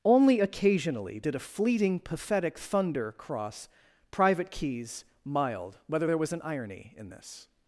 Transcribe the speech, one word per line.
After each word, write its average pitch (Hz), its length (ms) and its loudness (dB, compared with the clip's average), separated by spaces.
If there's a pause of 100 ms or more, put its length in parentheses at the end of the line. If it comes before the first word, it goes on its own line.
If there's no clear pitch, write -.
Only 254 360 6
occasionally 160 800 0
did 135 160 -2
a 131 40 -6
fleeting, 202 600 0
pathetic 175 580 -4
thunder 151 540 -2
cross 107 560 -8 (420)
Private 185 420 2
Key's 120 540 -6 (180)
mild 120 540 -4 (100)
whether 156 200 0
there 165 120 2
was 156 160 -2
an 170 100 -6
irony 113 540 -8
in 104 120 -14
this. - 420 -18 (200)